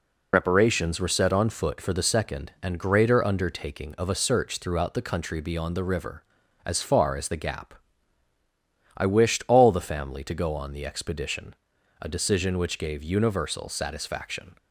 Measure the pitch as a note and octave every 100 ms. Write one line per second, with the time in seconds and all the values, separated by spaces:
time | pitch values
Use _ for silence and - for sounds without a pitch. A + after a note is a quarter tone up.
0 | _ _ _ F#2 F2+ F2+ A2+ - E2+ D#2+
1 | F2+ - F#2 F#2+ A2 - D#2 - - F2
2 | - A2+ G2+ C#2 D2 _ F#2+ F2 F#2+ G2+
3 | A2+ B2 G#2 F#2+ F2+ - D2+ - D2 D2+
4 | F2+ F#2+ - A#2 - - F#2 E2+ F2 B2
5 | - F2+ - D#2+ D#2 E2 E2 F2 F#2 F2+
6 | D#2 - _ _ _ _ - F2 - C3
7 | C#2+ C2 - E2 D#2+ - - - _ _
8 | _ _ _ _ _ _ _ _ _ -
9 | G2 G#2 A2+ - - B2 A#2+ F2+ - D2+
10 | C#2 C2 - E2 E2+ D2+ C#2 C#2+ C#2 -
11 | - D2+ C#2 - - - _ _ _ _
12 | D#2 E2 - G2 F#2 F2+ E2+ - D#2 D2
13 | D2+ G2 A2+ F#2+ D2 - - - D2 D2+
14 | - - - - - - _